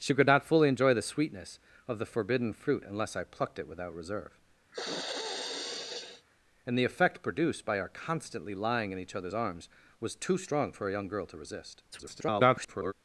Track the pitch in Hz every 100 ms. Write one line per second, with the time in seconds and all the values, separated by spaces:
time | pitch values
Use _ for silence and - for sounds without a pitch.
0 | - 139 139 139 - 160 147 120 135 117
1 | - - 151 98 85 - _ - - 107
2 | 110 120 101 123 117 101 - 135 - 101
3 | 107 92 87 - 131 - 73 85 90 82
4 | 82 104 76 _ _ _ _ - - -
5 | - - 440 - - - - - - -
6 | - - _ _ _ _ - 120 123 -
7 | 180 - 120 101 165 104 - 101 90 -
8 | - 160 - 113 85 95 110 120 104 95
9 | 90 104 90 107 113 85 - - - _
10 | 113 - - 185 - 147 107 - 101 101
11 | 98 101 80 82 73 92 - - _ -
12 | - - 113 104 127 123 - 101 92 -